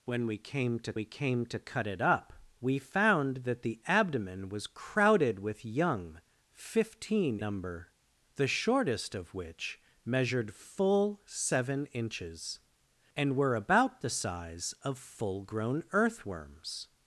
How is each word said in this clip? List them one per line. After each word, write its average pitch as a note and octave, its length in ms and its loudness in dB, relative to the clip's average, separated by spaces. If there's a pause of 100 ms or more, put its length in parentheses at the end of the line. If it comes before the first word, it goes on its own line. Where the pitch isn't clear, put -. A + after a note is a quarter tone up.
When A#2+ 200 0
we G#2+ 120 -2
came B2 440 -2
to - 120 -6
we G#2+ 120 -2
came B2 440 -2
to A2 120 -6
cut - 280 -4
it G2 140 -4
up, D3+ 320 2 (280)
we C3+ 180 0
found E3 680 2
that B2 180 -2
the A2+ 240 -2
abdomen A#2 640 0
was G2+ 180 -6
crowded G3 720 4
with G#2 260 -4
young, A2 560 0 (320)
fifteen G#3 880 0
number; F#2 520 -6 (440)
the C#3 120 2
shortest G3 680 0
of F2+ 180 -8
which E2+ 460 -8 (260)
measured B2 480 0
full G3+ 720 0
seven C#3 640 -2
inches, F#2+ 720 -6 (560)
and C#3 200 0
were C3+ 200 4
about G3+ 460 2
the A#2+ 80 -2
size F2 720 -6
of C3+ 160 -4
full G2 440 -4
grown A2 500 -2
earthworms. F#2 960 -2 (200)